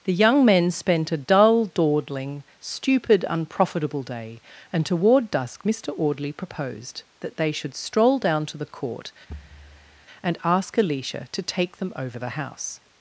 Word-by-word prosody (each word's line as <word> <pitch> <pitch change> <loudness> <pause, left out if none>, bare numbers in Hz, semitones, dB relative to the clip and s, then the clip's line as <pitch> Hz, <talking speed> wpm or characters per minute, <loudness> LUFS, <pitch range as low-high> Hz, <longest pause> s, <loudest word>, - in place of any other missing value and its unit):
The 190 - 0
young 225 +9 +6
men 180 -6 +6
spent 170 -2 0
a 165 - 0
dull, 210 - +6
dawdling, 145 -5 -2 0.2
stupid, 240 -7 +2
unprofitable 165 -2 -1
day; 115 -2 -11 0.3
and 165 -2 +1
toward 215 - +4
dusk 130 -1 -4
Mister 215 -6 -2
Audley 145 -2 -2
proposed 135 - -9 0.2
that - - -10
they 160 -1 0
should 150 -3 -7
stroll 240 +5 +3
down 155 - 0
to 155 - -9
the 150 - -7
Court, - - -9 1.1
and 175 -2 -2
ask 180 +2 +1
Alicia 145 - -1
to 195 - -5
take 180 0 -3
them 185 -1 -6
over 130 -2 -8
the 125 0 -7
house. - - -7
165 Hz, 150 wpm, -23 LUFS, 145-195 Hz, 1.1 s, young